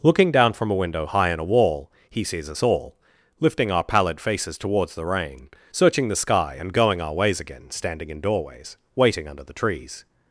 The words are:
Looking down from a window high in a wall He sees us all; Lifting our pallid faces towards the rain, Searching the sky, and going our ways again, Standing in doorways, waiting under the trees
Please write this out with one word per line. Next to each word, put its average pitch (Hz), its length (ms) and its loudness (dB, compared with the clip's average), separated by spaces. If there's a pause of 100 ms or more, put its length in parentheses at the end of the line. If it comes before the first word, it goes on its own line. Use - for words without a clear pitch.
Looking 175 280 6
down 120 220 6
from 110 180 -4
a 98 40 2
window 85 300 -2
high 92 240 0
in 85 100 -2
a 80 40 -4
wall 87 480 2 (180)
He 110 140 -4
sees 80 260 -8
us 76 140 -4
all; - 320 0 (440)
Lifting 147 300 0
our 87 140 0
pallid 92 360 2
faces 98 380 -4
towards 98 380 -2
the 80 100 -8
rain, 80 440 -6 (240)
Searching 151 340 4
the 104 80 -2
sky, 80 440 0
and 90 120 -8
going 101 300 2
our 78 140 -6
ways 92 260 0
again, 67 300 -16
Standing 80 400 -8
in 76 100 -10
doorways, 76 560 -6 (160)
waiting 110 340 2
under 71 160 -14
the - 120 -18
trees - 500 -6 (260)